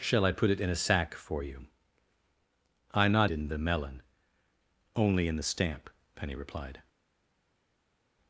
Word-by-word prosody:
"Shall 115 -6 +3
I 95 - +5
put 100 +4 +1
it 100 - +2
in 90 - -1
a 90 - 0
sack 85 -1 +2
for 75 -3 -7
you?" 70 -2 -12 1.2
"I'm 100 0 +5
not 105 -2 +5
in 75 -2 -4
the 75 0 -5
melon 75 -5 -3 0.9
only 95 -6 +3
in 80 - -2
the 75 - -5
stamp," 80 -3 -2 0.3
Penny 70 - -8
replied. 70 +1 -11
85 Hz, 145 wpm, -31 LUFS, 75-100 Hz, 1.2 s, I